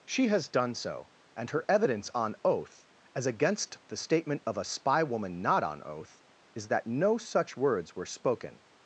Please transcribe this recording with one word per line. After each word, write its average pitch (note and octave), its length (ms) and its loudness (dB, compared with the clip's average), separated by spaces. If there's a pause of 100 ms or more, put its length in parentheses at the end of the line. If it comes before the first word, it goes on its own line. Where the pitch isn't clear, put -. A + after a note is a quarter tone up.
She C4 220 2
has G3+ 220 2
done B2 260 2
so, C#2+ 340 -8 (260)
and A#2 140 -6
her - 200 -2
evidence D#3+ 460 2
on A2 280 0
oath G#2+ 440 -2 (280)
as C3 120 -4
against C#3+ 600 0
the A2 100 -10
statement D#3 480 0
of G#2 120 -2
a G2 80 -2
spy D3 380 2
woman G#2 380 -4
not C#3+ 220 2
on D2+ 200 -6
oath, - 380 -12 (340)
is G#2+ 140 -10
that A2+ 180 0
no E3+ 300 2
such F#3 400 -2
words B2 380 0
were F2+ 100 -6
spoken. - 560 -4 (240)